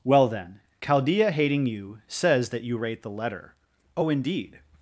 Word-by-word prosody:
"Well, 135 0 +7
then, 100 -4 -9 0.2
Chaldea 155 +10 +3
hating 145 -4 +2
you, 105 -2 -7
says 125 -9 +2
that 120 -1 -6
you 120 -1 -3
rate 115 0 -5
the 110 - -10
letter." 110 +3 -8 0.4
"Oh, 165 -2 +1
indeed." 145 +3 -3
125 Hz, 160 wpm, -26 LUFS, 115-145 Hz, 0.4 s, Well